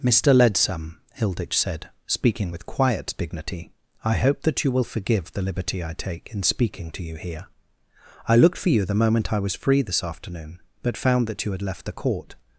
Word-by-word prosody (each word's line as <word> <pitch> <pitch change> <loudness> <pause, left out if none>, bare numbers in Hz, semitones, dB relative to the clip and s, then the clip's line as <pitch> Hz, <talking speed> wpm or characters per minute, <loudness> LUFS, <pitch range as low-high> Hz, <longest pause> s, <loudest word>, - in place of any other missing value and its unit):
"Mister 125 +3 +6
Ledsam," 95 - +4
Hilditch 105 -7 -2
said, - - 0 0.2
speaking 105 -6 +1
with 85 0 -10
quiet 130 -6 0
dignity, 85 0 -7 0.3
"I 110 0 +1
hope 140 +2 +1
that 160 -3 +1
you 135 - +2
will 130 0 +2
forgive 105 -5 -2
the 100 - -4
liberty 95 -1 -3
I 80 - -6
take 85 0 -8
in 100 -3 -5
speaking 95 -3 0
to 90 - -8
you 80 -1 -8
here. 80 0 -9 0.8
I 115 +1 +5
looked 170 +7 +7
for 180 - 0
you 105 -10 +3
the 100 - -2
moment 110 0 +2
I 105 - +2
was 100 -2 -2
free 135 0 +2
this 90 -9 0
afternoon, 85 -1 -9 0.2
but 120 - -2
found 125 -3 +2
that 110 - -4
you 105 - -3
had 95 +1 -6
left 95 -3 -6
the - - -6
Court. - - -4
100 Hz, 200 wpm, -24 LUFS, 85-120 Hz, 0.8 s, looked